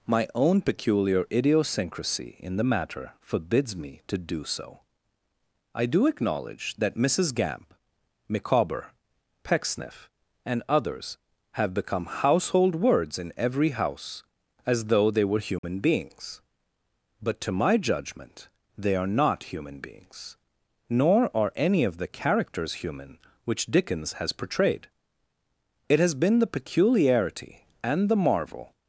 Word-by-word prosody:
My 115 -1 +2
own 185 +5 +4
peculiar 100 - +1
idiosyncrasy 140 - 0
in 90 +1 -8
the 110 - 0
matter 110 - -2
forbids 115 - -1
me 70 -5 -12
to 100 - -3
do 85 -4 -7
so. - - -6 1.0
I 120 +1 +1
do 180 - +3
acknowledge 305 -1 -3
that - - -1
Missus 135 +6 +2
Gamp, 115 -1 -4 0.5
Micawber, - - 0 0.5
Pecksniff, - - -3 0.4
and 120 -1 -2
others 150 0 -1 0.4
have 105 -4 -1
become 90 -2 -3
household 180 - +3
words 90 - +2
in 85 -1 -9
every 140 +6 +1
house, - - -5 0.4
as 120 -3 +1
though 110 -1 +4
they 105 -1 +3
were 105 +2 +1
human 90 -2 -6
beings; - - -2 0.8
but - - -3
to - - -3
my 145 - +3
judgment 215 - -4 0.3
they 100 -1 0
are 95 0 -1
not 100 - +1
human 70 -2 -10
beings, - - -15 0.5
nor 175 - +4
are 110 -1 +1
any 170 +3 +3
of 85 -4 -2
the 90 - -5
characters - - -2
human 70 0 -10 0.3
which - - -1
Dickens 80 -4 0
has - - -2
portrayed. - - -1 1.0
It 150 +2 +6
has 175 -2 +4
been 195 - +3
the 230 - +3
peculiarity 145 - +2 0.2
and 155 +12 +1
the 225 - +3
marvel 195 - -1
120 Hz, 130 wpm, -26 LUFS, -, 1.0 s, It